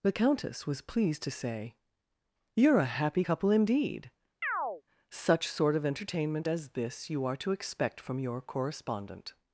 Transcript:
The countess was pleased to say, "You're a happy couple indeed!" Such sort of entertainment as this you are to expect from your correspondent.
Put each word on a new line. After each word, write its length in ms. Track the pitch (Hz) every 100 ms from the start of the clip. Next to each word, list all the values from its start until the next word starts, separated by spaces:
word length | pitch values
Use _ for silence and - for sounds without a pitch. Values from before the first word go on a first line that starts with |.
The 80 | 196
countess 540 | 196 240 285 - -
was 160 | - 139
pleased 400 | - 233 202 147
to 80 | -
say, 440 | - 123 113 117 _ _ _ _ _ _ _ _
"You're 240 | - 285 247
a 160 | 131
happy 280 | 123 151 -
couple 320 | 180 165 202
indeed!" 600 | 214 208 262 262 - - _ _ _ 659 427 277 147 _ _ _
Such 380 | - - 165 -
sort 300 | - 151 151
of 80 |
entertainment 640 | 147 139 208 175 151 156 160
as 220 | 165 143
this 380 | - 120 - -
you 160 | 151 131
are 100 | 131
to 140 | 190
expect 500 | 190 - - 127 -
from 160 | - 131
your 240 | 131 120
correspondent. 920 | - 135 131 156 - 107 101 92 - _ _